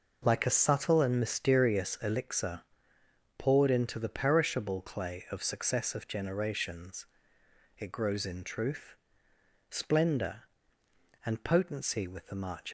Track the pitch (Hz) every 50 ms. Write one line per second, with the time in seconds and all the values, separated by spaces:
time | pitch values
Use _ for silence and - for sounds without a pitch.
0 | _ _ _ _ - 123 113 - - 127 - - - - 143 139 - - 165 160
1 | 143 123 123 123 117 - - - - 139 131 131 127 120 104 98 90 - - -
2 | - 107 110 113 - _ - - - 90 87 87 _ _ _ _ _ _ _ _
3 | _ _ _ _ _ _ _ - - 135 135 139 143 135 127 123 120 113 - 113
4 | 110 113 - - - 139 151 165 151 - - 127 104 101 95 95 - - - 107
5 | 92 87 90 90 - - 101 95 - - - - - - - 120 - - - 107
6 | - - - 104 98 95 95 101 107 110 104 - - - 85 85 87 95 - -
7 | - _ _ _ _ _ _ _ _ _ _ _ _ _ _ - 110 92 - -
8 | 113 104 101 101 98 98 90 90 90 - - - 113 131 151 - - - - _
9 | _ _ _ _ _ _ _ _ _ _ _ _ _ _ - - - _ 151 156
10 | 165 170 151 123 104 85 98 117 - _ _ _ _ _ _ _ _ _ _ _
11 | _ _ _ _ - 117 110 - _ - 165 180 180 - 147 139 135 - - 110
12 | 95 90 92 95 _ - 101 98 98 92 87 - _ -